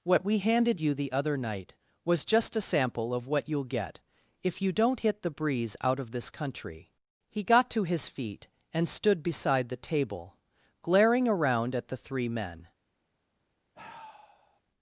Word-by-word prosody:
What 180 +1 +3
we 210 +1 +2
handed 230 -1 +3
you 150 -2 +2
the 140 -1 -4
other 145 +2 0
night 110 -7 -6 0.3
was 175 -3 +1
just 225 +1 +2
a 220 - +1
sample 125 - 0
of 125 0 -3
what 145 +1 -1
you'll 145 -3 -1
get 120 - -5 0.4
if 185 +1 -2
you 190 -1 +2
don't 230 +5 +2
hit 210 -2 0
the 175 - -1
breeze 135 -7 -2
out 130 +1 +1
of 125 -4 -6
this 120 0 -6
country!" 130 - -9 0.4
He 210 -1 -4
got 240 +5 +6
to 220 - +1
his 170 -3 -2
feet 110 -7 -8 0.3
and 165 +1 +1
stood 200 -5 +2
beside 135 -7 0
the 125 - -5
table, 105 - -4 0.5
glaring 225 +8 +6
around 130 - +2
at 120 - -4
the 130 - -5
three 125 -1 -4
men. 90 -8 -6
145 Hz, 165 wpm, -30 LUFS, 125-190 Hz, 0.5 s, got